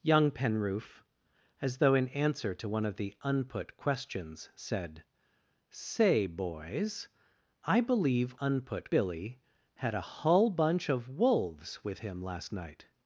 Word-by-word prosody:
Young 155 -2 +6
Penroof, 110 -5 -2 0.6
as 130 -2 -2
though 135 -1 +6
in 130 -1 +4
answer 140 -7 0
to 110 - -7
one 110 +1 -1
of 105 -2 -3
the 100 -1 -5
unput 135 -2 -2
questions, 110 - -4
said: 80 -3 -6 0.7
"Say, 100 -3 +3
boys, 90 - -5 0.6
I 235 - +5
believe 135 - +2
unput 135 -5 -2
Billy 95 +7 0 0.4
had - - -3
a - - -2
hull 180 +9 +4
bunch 165 -2 +1
of 125 -3 0
Wolves 130 - +1
with 100 -2 -5
him 95 -5 -7
last 90 -1 -7
night." 85 -7 -9
125 Hz, 135 wpm, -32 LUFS, 95-145 Hz, 0.7 s, Young